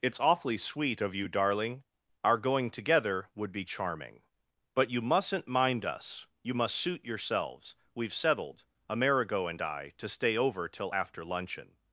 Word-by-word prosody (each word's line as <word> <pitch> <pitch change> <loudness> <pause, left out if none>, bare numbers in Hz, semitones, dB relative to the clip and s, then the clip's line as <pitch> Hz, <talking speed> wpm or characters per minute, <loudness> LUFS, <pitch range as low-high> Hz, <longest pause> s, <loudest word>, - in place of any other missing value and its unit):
"It's 130 - 0
awfully 165 -9 +4
sweet 140 +2 -1
of 100 -2 0
you, 100 0 -2
darling 105 +6 +1 0.4
our 120 - +6
going 130 +1 +1
together 100 -12 +2
would 105 -2 -5
be 95 0 -5
charming. - - -5 0.5
But - - +4
you 120 -1 0
mustn't 190 - +2
mind 130 -3 +3
us - - -6 0.2
you 125 - -3
must 120 -2 +1
suit 175 -3 -1
yourselves 115 -5 -3 0.2
we've 115 -5 -4
settled, - - +1 0.2
Amerigo 120 -5 +3
and 85 -1 -6
I, - - -5
to - - -6
stay 110 - +2
over 135 +1 +1
till - - -6
after - - -2
luncheon." 90 +1 -6
115 Hz, 160 wpm, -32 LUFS, 100-130 Hz, 0.5 s, our